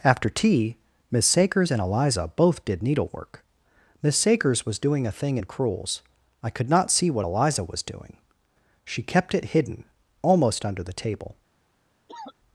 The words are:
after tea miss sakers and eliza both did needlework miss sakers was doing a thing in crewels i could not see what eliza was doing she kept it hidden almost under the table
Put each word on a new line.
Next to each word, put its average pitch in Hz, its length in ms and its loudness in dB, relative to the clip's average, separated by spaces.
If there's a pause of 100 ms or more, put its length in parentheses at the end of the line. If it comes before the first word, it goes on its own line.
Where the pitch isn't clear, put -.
after - 260 4
tea 117 480 2 (340)
miss 120 140 2
sakers 180 460 4
and 117 100 2
eliza 98 540 0
both 170 300 4
did 95 180 -2
needlework - 640 -4 (580)
miss 147 140 0
sakers 208 500 2
was 107 140 -4
doing 143 260 0
a 101 60 -2
thing 139 260 -2
in 110 100 -2
crewels - 580 -6 (400)
i 113 80 -4
could 120 180 -6
not 175 220 2
see - 180 2
what 110 160 -2
eliza 107 400 0
was 90 200 -8
doing - 340 -14 (680)
she - 180 -8
kept - 320 -2
it 180 120 -2
hidden 131 380 -2 (380)
almost 160 420 2
under 95 180 -6
the 87 100 -10
table - 440 -8 (1200)